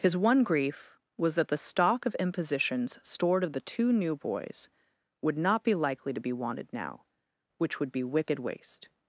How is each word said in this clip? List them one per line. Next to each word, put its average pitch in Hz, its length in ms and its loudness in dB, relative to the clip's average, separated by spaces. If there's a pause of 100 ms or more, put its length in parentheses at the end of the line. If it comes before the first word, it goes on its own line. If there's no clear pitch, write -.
His 180 160 4
one 233 240 6
grief 156 560 0 (180)
was 165 200 0
that 165 140 2
the - 140 -2
stock 196 440 2
of 220 100 -2
impositions 147 840 -2
stored 180 400 0
of 160 100 -4
the 135 80 -4
two 240 320 0
new 175 220 2
boys - 520 -6 (540)
would 151 160 0
not 190 260 2
be 220 120 4
likely 143 360 -2
to 123 100 -4
be 123 120 -2
wanted 120 400 -6
now, 73 300 -8 (540)
which - 220 -2
would 135 120 -2
be 127 100 -2
wicked 143 360 0
waste. - 500 -10 (200)